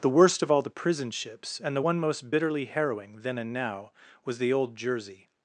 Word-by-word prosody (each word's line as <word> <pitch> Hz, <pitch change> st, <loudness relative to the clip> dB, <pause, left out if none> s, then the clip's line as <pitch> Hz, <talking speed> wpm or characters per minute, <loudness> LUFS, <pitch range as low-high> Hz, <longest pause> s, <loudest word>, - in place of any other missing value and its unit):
The 135 Hz, -, +4 dB
worst 180 Hz, +6 st, +8 dB
of 170 Hz, -, 0 dB
all 145 Hz, -2 st, +6 dB
the -, -, -8 dB
prison 145 Hz, -9 st, -1 dB
ships -, -, -7 dB
and 145 Hz, -2 st, -2 dB
the -, -, +2 dB
one 170 Hz, +4 st, +2 dB
most 150 Hz, -6 st, -2 dB
bitterly 155 Hz, -1 st, +1 dB
harrowing 110 Hz, -8 st, -3 dB
then 125 Hz, 0 st, -4 dB
and 115 Hz, 0 st, -6 dB
now 110 Hz, -5 st, -5 dB, 0.3 s
was 125 Hz, -2 st, -3 dB
the 125 Hz, +1 st, +1 dB
old 130 Hz, -4 st, 0 dB
Jersey. 110 Hz, -6 st, -5 dB
130 Hz, 220 wpm, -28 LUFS, 115-150 Hz, 0.3 s, worst